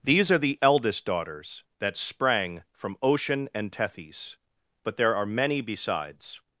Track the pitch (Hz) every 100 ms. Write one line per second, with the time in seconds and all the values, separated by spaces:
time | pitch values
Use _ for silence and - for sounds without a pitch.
0 | 131 170 196 170 139 139 139 143 117 -
1 | - 90 82 76 - - _ _ 101 90
2 | - - 131 113 92 85 - _ 98 98
3 | 135 147 - 139 139 107 104 - 107 -
4 | 78 - - - _ _ _ _ 113 -
5 | 113 104 104 113 139 143 113 104 - 85
6 | 73 73 - - _ _